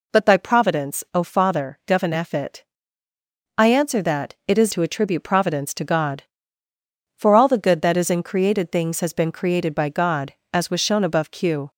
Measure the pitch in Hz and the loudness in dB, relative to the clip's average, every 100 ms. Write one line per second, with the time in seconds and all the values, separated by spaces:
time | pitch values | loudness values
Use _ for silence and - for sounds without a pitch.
0 | _ 214 208 190 - 240 214 156 139 - | _ 0 4 2 4 2 2 -2 -6 -10
1 | - 180 175 - 190 170 135 - - 185 | -4 -4 -2 0 0 0 -6 -12 -2 0
2 | 175 160 170 147 139 - _ _ _ _ | 0 -4 -4 -6 -6 -14 _ _ _ _
3 | _ _ _ _ _ - 220 254 294 226 | _ _ _ _ _ 0 2 2 0 -2
4 | 170 147 139 - - 202 220 - 165 - | -2 -2 -6 -10 0 2 2 0 -2 -2
5 | 208 160 - 190 190 147 139 - 151 165 | -2 -2 0 0 0 -4 -6 -8 -2 -2
6 | 151 139 _ _ _ _ _ _ _ _ | -2 -6 _ _ _ _ _ _ _ _
7 | _ _ 214 208 269 247 185 170 170 170 | _ _ 4 6 6 2 2 2 2 0
8 | 175 175 - 190 190 202 170 175 165 165 | 0 -2 -2 0 0 0 0 -2 -2 -4
9 | 185 - 160 - 180 175 165 151 147 147 | -4 -2 -2 -2 -2 0 -2 -2 -4 0
10 | 175 151 139 _ _ 180 175 175 - 208 | -2 -2 -6 _ _ -4 -2 -4 0 0
11 | 180 160 151 - 175 151 139 | 0 -2 -4 -4 -2 -2 -6